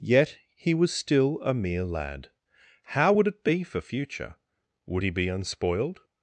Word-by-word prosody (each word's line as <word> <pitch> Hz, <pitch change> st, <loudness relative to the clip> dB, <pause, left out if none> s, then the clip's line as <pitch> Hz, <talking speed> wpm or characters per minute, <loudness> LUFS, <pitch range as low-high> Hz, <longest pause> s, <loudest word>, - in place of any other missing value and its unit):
Yet 135 Hz, +6 st, +4 dB, 0.2 s
he 170 Hz, -2 st, 0 dB
was 170 Hz, +1 st, +3 dB
still 140 Hz, -4 st, +2 dB
a 135 Hz, -, +1 dB
mere 90 Hz, -7 st, -2 dB
lad. 75 Hz, -6 st, -7 dB, 0.5 s
How 195 Hz, -, +4 dB
would 210 Hz, 0 st, +5 dB
it 210 Hz, +1 st, -5 dB
be 170 Hz, +4 st, +2 dB
for -, -, -6 dB
future? 135 Hz, +4 st, -7 dB, 0.5 s
Would 90 Hz, +2 st, -3 dB
he 95 Hz, -, +1 dB
be 90 Hz, +1 st, 0 dB
unspoiled? 95 Hz, -, -2 dB
125 Hz, 165 wpm, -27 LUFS, -, 0.5 s, would